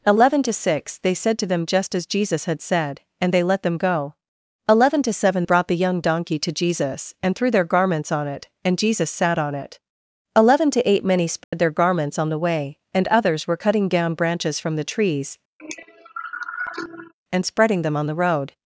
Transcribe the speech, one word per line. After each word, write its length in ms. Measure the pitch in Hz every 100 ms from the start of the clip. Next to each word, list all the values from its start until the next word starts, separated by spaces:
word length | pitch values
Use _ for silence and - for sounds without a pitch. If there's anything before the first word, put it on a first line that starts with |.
Eleven 360 | - 208 254 285
to 100 | 254
six 460 | 202 190 147 - -
They 160 | 185
said 240 | 180 220 226
to 80 |
them 220 | 185 175 165
just 260 | 190 190
as 140 | 185 170
Jesus 380 | 196 202 160
had 140 | - 156
said, 420 | - 175 147 139 _ _
and 120 | 180
they 120 | 180
let 180 | 175 170
them 160 | 175 165
go. 380 | 185 170 143 _ _ _ _ _ -
Eleven 360 | 220 262 311
to 100 | 254
seven 300 | 202 196 185
Brought 260 | 175 175 180
the 80 | 175
young 240 | 185 180
donkey 380 | 165 160 170 156
to 120 | -
Jesus, 640 | 156 175 170 139 - - _
and 120 | 185 185
threw 140 | 247
their 140 | 214
garments 480 | 170 180 190 160 147
on 160 | 151 143
it, 200 | 139 - _
and 140 | 185 180
Jesus 320 | 214 220 160
sat 300 | - 175 165
on 160 | 147 143
it. 240 | - - _ _ _ _ _ 220
Eleven 340 | 220 294 311
to 180 | 254 -
eight 140 | 202
Many 220 | 190 185 170
spread 320 | - - 170
their 140 | 165
garments 480 | 156 175 180 147 156
on 100 | 156
the 80 | 156
way, 400 | 170 160 143 - _
and 140 | 190 185
others 400 | 226 208 156 -
were 100 |
cutting 320 | 170 214 208 196
down 260 | 175 170
branches 460 | 160 165 170 160 147
from 160 | 165
the 80 | 156
trees, 560 | 147 - 202 143 139 - _ _ - - - - - - - - - - - - - - - _ _
and 120 | 185
spreading 360 | - - 220 185
them 160 | 160 151
on 100 | 151
the 80 |
road. 380 | 156 180 156 139 _ _